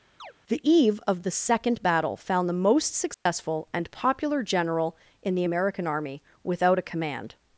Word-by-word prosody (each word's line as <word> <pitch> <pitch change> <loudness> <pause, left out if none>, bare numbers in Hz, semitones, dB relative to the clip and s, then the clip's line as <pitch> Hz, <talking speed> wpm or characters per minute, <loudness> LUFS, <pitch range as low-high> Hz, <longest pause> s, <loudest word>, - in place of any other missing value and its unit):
The 305 0 0
eve 230 -11 +6
of 180 -3 0
the 190 - -2
second 235 +3 +1
battle 165 -3 +2
found 180 -2 -1
the 175 +1 -2
most 230 +11 +4
successful 170 - -2
and 170 -1 -3
popular 275 +1 0
general 165 -3 0 0.2
in 195 -2 -2
the 180 -1 0
American 180 +2 -1
army 150 -2 -4 0.2
without 180 +1 +2
a 185 - -2
command. 160 -5 -6
180 Hz, 160 wpm, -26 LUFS, 165-215 Hz, 0.2 s, eve